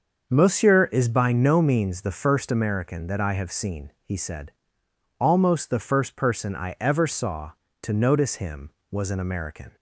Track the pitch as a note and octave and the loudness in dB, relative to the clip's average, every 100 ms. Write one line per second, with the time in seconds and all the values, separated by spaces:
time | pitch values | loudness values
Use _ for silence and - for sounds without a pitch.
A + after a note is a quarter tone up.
0 | _ _ _ B2+ F#3+ - G#3+ F#3+ F#3 A#2+ | _ _ _ 4 4 6 6 6 4 2
1 | A#2+ A#2+ B2 A#2+ C3 E3 D#3 A#2+ G2 F2+ | 2 2 2 4 4 4 4 2 0 -2
2 | G2+ - C#3+ C#3 - A#2 G#2+ G2 F2 E2+ | -6 -2 0 0 0 -2 0 -2 -6 -8
3 | E2+ G2+ G2+ G2 F#2 - G#2 D#2+ C#2+ _ | -6 -2 -2 -2 -4 -6 -6 -8 -12 _
4 | _ G2 - D#2+ D2 _ _ _ _ _ | _ -6 -6 -10 -12 _ _ _ _ _
5 | _ _ C3 F#3 F3+ E3 - A#2+ - C3+ | _ _ 0 2 2 0 -2 -6 0 -2
6 | B2+ - C3 A2+ G#2 D2 F2+ - B2 D3 | -2 -2 -2 -2 -6 -6 -8 -4 -2 0
7 | D#3+ - A2 D#2 D2+ _ _ _ - G#2+ | -2 -2 -6 -6 -10 _ _ _ -4 0
8 | B2 C#3+ C#3 - F2 D2 D2 _ _ G2+ | 2 2 0 -4 -8 -8 -14 _ _ -6
9 | G2 F#2+ F2+ F2+ D#2 - B1 _ | -4 -4 -4 -4 -8 -12 -20 _